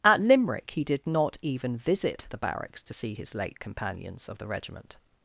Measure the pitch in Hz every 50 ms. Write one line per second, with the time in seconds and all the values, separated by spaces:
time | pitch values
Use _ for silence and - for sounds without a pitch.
0 | - 208 214 - 196 233 269 262 247 165 110 - _ - - 160 143 - 147 135
1 | _ 160 160 160 151 - - - - 151 131 127 - 123 120 117 120 - 185 202
2 | - 156 - - - - - - - 95 - - - - - - - - - -
3 | - 110 104 - - - - 107 95 90 - - - 104 101 - 113 98 95 90
4 | 92 92 92 - - - 104 104 107 104 104 98 - - 95 92 - - - -
5 | _ _ _ _